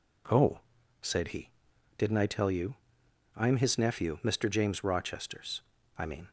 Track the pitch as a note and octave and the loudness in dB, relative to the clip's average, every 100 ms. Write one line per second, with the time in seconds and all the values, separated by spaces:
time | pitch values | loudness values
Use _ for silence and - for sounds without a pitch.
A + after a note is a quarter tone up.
0 | _ _ - A#2 B2 - _ _ _ _ | _ _ 2 6 6 2 _ _ _ _
1 | - F2+ E2+ F2+ - _ _ _ _ - | -4 -2 -2 -8 -12 _ _ _ _ -4
2 | G#2+ A2 G#2 - G2 F2+ F#2 - _ _ | 0 2 2 2 0 0 -4 -8 _ _
3 | _ _ _ - A2+ B2+ B2 - A2+ - | _ _ _ -2 2 4 2 2 0 0
4 | E2+ D2+ A2+ - A2 A2 G#2 F2+ G2+ F2+ | -4 -2 -2 0 0 2 0 0 0 0
5 | - - - - - - _ _ _ - | -2 -10 -10 -12 -12 -14 _ _ _ -8
6 | E2 D2+ G2 | -8 -8 -12